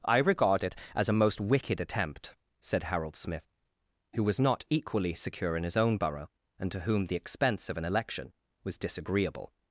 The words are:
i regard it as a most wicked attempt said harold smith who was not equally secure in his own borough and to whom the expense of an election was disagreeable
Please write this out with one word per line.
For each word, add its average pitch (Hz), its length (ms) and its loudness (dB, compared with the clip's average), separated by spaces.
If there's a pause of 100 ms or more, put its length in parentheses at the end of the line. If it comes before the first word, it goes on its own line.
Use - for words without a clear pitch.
i 117 140 4
regard 135 460 4
it 92 120 -2 (200)
as 104 140 2
a 107 40 4
most 107 260 4
wicked 107 400 0
attempt 85 560 -4 (240)
said 90 240 0
harold 82 320 -4
smith - 320 -6 (680)
who 113 80 0
was 101 160 2
not 131 300 2
equally 98 440 0
secure - 420 -2
in 82 80 0
his 87 140 0
own 113 200 4
borough 73 320 -4 (300)
and 92 120 -2
to 92 100 -6
whom 101 240 0
the 87 100 -2
expense - 540 -2
of 82 80 -4
an 82 80 -4
election 90 480 -4 (300)
was 92 140 -6
disagreeable 87 760 -2 (180)